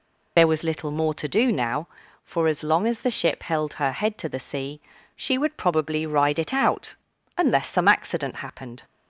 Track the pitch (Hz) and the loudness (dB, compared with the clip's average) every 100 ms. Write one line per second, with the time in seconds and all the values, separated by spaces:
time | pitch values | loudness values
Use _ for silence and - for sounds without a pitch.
0 | _ _ _ 170 165 156 165 156 151 151 | _ _ _ 4 4 4 0 -4 -4 -2
1 | 160 151 147 208 254 160 120 127 165 - | -2 -2 -2 0 2 0 0 -2 -6 -18
2 | - _ _ 175 160 151 151 160 220 233 | -20 _ _ 0 0 0 0 2 2 -2
3 | 254 - 165 - - 160 151 - 139 131 | -2 0 0 -2 -2 -2 -2 -2 -2 0
4 | 214 214 147 131 - 139 135 147 _ - | -4 -2 -6 -4 -4 -4 -6 -10 _ -20
5 | _ - - 262 302 - 185 160 147 156 | _ -10 -2 0 0 0 0 0 0 -4
6 | 156 151 143 151 160 269 220 - - - | 0 2 2 2 -2 2 2 0 -8 -14
7 | _ _ _ - 311 143 - - 180 - | _ _ _ 0 2 4 2 2 4 2
8 | - 175 143 - 135 - 127 120 - _ | 0 -4 -4 -6 -12 -10 -12 -12 -18 _